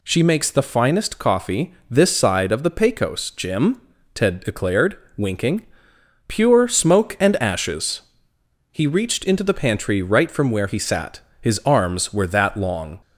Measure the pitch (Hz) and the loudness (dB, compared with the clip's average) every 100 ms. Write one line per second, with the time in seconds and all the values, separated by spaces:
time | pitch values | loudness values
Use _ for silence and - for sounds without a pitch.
0 | - 165 170 156 - 147 - 123 127 180 | 0 2 4 2 0 -2 0 0 2 0
1 | - - 123 95 - 95 180 - _ 120 | -2 -2 0 0 -2 -4 -4 -10 _ 2
2 | 185 - 113 95 95 113 165 - 226 254 | 2 4 2 2 0 0 -2 0 0 0
3 | 90 - - - 92 95 180 262 _ _ | -6 -6 -10 -8 -6 0 0 0 _ _
4 | _ - 107 90 - - 92 95 180 - | _ -2 -2 0 -8 -4 -2 0 0 -4
5 | _ - 101 92 120 214 - _ _ _ | _ -6 -6 -2 -2 -4 -8 _ _ _
6 | _ _ - - 226 240 240 - 160 190 | _ _ -8 0 4 4 4 0 4 4
7 | 220 - 196 - 110 87 - 78 - - | 2 0 2 2 -2 -2 -6 -6 -6 -8
8 | _ _ _ _ _ _ _ - 147 175 | _ _ _ _ _ _ _ -4 0 0
9 | 233 - 190 190 196 190 131 104 - 101 | -2 -4 -2 0 0 0 -2 -2 -2 -2
10 | 92 110 160 - 139 107 98 107 - 85 | 2 2 2 0 0 0 -2 -4 -4 -4
11 | 78 - _ _ 117 107 - 135 90 90 | -6 -14 _ _ -4 -2 2 2 2 -2
12 | - 104 92 101 101 107 95 85 78 90 | -4 -2 0 2 0 -2 -4 -4 -10 -16
13 | _ | _